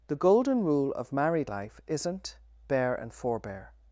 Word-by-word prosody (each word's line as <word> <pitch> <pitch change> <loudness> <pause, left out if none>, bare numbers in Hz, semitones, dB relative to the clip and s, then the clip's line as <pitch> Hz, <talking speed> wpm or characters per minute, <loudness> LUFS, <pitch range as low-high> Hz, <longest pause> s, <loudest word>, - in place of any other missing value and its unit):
The 150 - -2
golden 230 - +5
rule 145 -4 +2
of 125 0 -8
married 145 -2 +1
life 100 +1 -9
isn't, 160 - -4 0.3
"bear 125 -1 +2
and 115 -1 -9
forbear." 105 - -6
140 Hz, 155 wpm, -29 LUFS, 115-165 Hz, 0.3 s, golden